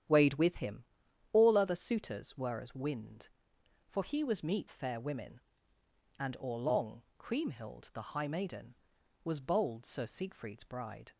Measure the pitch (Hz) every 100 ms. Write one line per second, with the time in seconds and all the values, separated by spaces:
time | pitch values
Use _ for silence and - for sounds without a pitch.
0 | - 151 143 135 170 - 113 104 - _
1 | _ _ _ 220 226 214 196 175 - 226
2 | - 104 - - 127 113 117 131 143 127
3 | 110 110 - _ _ _ _ _ _ 202
4 | 185 294 285 208 151 208 - - 131 117
5 | 131 135 110 117 _ _ _ _ _ _
6 | _ - 139 - 131 117 123 202 113 117
7 | _ _ - 269 302 117 110 120 - -
8 | - 147 147 160 196 110 117 - _ _
9 | _ _ 165 151 131 190 156 113 - -
10 | 113 - 190 - 113 110 - 123 113 107
11 | -